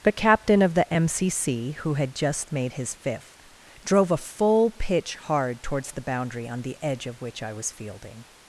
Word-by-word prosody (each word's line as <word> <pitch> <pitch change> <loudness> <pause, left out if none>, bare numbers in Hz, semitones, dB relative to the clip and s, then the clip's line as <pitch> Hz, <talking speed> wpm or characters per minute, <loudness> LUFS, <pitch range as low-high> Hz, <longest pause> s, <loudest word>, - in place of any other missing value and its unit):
The 210 - +6
captain 215 -1 +6
of 185 -3 +4
the 175 0 +2
M 165 0 +3
C 185 +3 +1
C, 130 -7 -1
who 155 - -1
had 140 -2 -2
just 145 -1 -1
made 125 -4 -3
his 125 -2 -5
fifth, - - -8 0.4
drove 195 -2 +4
a 165 - +4
full 220 - +3
pitch 195 -5 -2
hard 130 -6 -2
towards 140 -1 -5
the 135 - -9
boundary 125 -2 -5
on 120 +1 -7
the 130 0 -8
edge 135 -4 -4
of 125 -1 -10
which 120 -2 -10
I 110 -1 -7
was 110 +1 -4
fielding. 110 +2 -15
140 Hz, 205 wpm, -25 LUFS, 125-180 Hz, 0.4 s, The